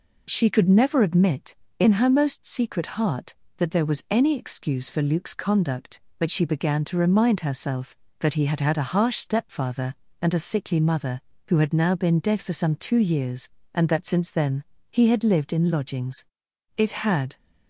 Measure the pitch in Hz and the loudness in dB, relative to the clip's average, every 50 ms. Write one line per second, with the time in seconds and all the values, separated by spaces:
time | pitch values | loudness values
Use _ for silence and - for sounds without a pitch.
0 | _ _ _ _ _ - - - 226 214 - 226 180 185 190 214 254 277 - 277 | _ _ _ _ _ -8 -2 0 0 2 4 4 4 6 6 6 4 4 2 2
1 | 214 170 165 175 190 190 139 - _ - - _ - _ _ _ 190 233 202 190 | 2 4 4 4 4 4 0 -2 _ -18 -20 _ -20 _ _ _ 2 4 4 4
2 | 240 262 262 285 294 294 - - _ - - - 240 - - 175 - - - 214 | 2 2 4 2 2 0 -2 -6 _ -8 -4 -4 -4 -2 -2 -6 -6 -4 -4 -4
3 | 226 190 135 131 - - - _ - - _ - 175 165 - 175 156 151 151 - | -2 -2 -2 -4 -8 -12 -20 _ -20 -20 _ -4 -4 0 0 0 0 0 -2 -4
4 | - _ 202 233 269 311 302 247 - - - - - 156 135 127 131 - - 156 | -2 _ 0 2 2 2 0 -2 -4 -6 -6 -4 -2 -4 -4 -4 -4 -4 -4 -2
5 | 147 143 151 170 - - - - - 196 208 208 175 147 131 127 _ - - - | 0 0 -2 -2 -2 -6 -10 -6 -2 0 0 0 0 -2 -4 -6 _ -16 -20 -20
6 | - - - _ 170 160 - - 175 151 156 143 - 156 147 151 151 - - 175 | -20 -20 -6 _ -4 -4 0 -2 0 0 0 -2 0 -2 0 -2 -2 -2 -2 0
7 | 175 175 190 214 226 247 220 - - 147 135 - - 143 131 127 131 - - _ | 2 2 4 4 4 2 0 0 -2 -4 -4 -4 -4 -4 -4 -4 -6 -10 -16 _
8 | - - _ _ - 151 - 151 147 139 156 - 143 147 156 156 131 - - 196 | -20 -20 _ _ -2 -2 0 0 0 0 0 0 0 0 0 -2 -4 -2 0 0
9 | 226 247 226 - - _ 220 226 - _ - - 135 127 123 - 127 131 139 _ | 0 0 -2 -4 -4 _ -2 -4 -4 _ -6 -6 -6 -4 -4 -4 -6 -6 -6 _
10 | - - - _ - 170 175 170 - - - 208 - - 175 160 156 160 165 156 | -20 -20 -10 _ -2 0 0 0 -2 -2 -4 -4 -2 0 0 2 2 2 0 0
11 | - 131 123 131 _ - - - _ - 185 156 156 147 160 160 160 175 185 175 | -2 -4 -6 -6 _ -16 -20 -20 _ 0 2 2 2 2 2 0 2 0 0 0
12 | 190 170 170 165 - 214 214 202 - - 175 - 175 160 156 - - - 240 240 | 0 2 2 2 2 0 -2 -2 -4 -6 -4 -2 0 -2 -2 -4 -4 -2 0 0
13 | 220 170 165 147 131 127 123 127 - - - - - - - 175 170 156 165 156 | 2 2 0 -2 -2 -4 -6 -8 -10 -12 -14 -20 -20 -8 -2 -2 0 2 0 -2
14 | - - 180 170 175 - - 170 151 139 135 139 - _ - - _ _ - - | 0 0 -2 0 -2 0 -2 -2 -2 0 -2 -4 -8 _ -20 -20 _ _ 0 2
15 | 240 226 240 214 233 220 196 156 143 - 175 165 170 175 165 151 131 - 139 127 | 2 2 2 2 2 2 2 2 0 0 0 0 2 2 0 -2 -2 -4 -6 -6
16 | 123 131 131 - - _ _ _ _ _ _ _ _ _ _ - 220 208 - - | -6 -6 -8 -10 -12 _ _ _ _ _ _ _ _ _ _ -2 -2 0 -2 -4
17 | - 220 185 147 131 135 - _ _ _ _ _ _ | -2 0 0 0 0 -4 -8 _ _ _ _ _ _